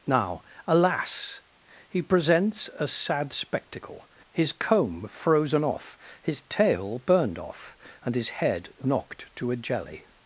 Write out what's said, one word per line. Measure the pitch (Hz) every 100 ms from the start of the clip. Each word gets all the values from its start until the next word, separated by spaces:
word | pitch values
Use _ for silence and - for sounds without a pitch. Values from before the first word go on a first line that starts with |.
| -
Now, | 131 95 85 - -
alas! | - 170 180 165 - - - - _ _ _ - -
he | 185
presents | - 180 151 170 208 - -
a | - 151
sad | - - 147 143
spectacle: | - - - - - - - - - -
his | - 156
comb | - - 220 120 85 104
frozen | - 165 156 151 147
off, | 151 95 - - - -
his | - 151 _
tail | - 208 90 98 120
burned | - 180 123 85
off, | 82 - - - - -
and | -
his | 120 113
head | - 151 90 - -
knocked | 131 135 - - -
to | - 123
a |
jelly. | 123 113 120 80 71 - _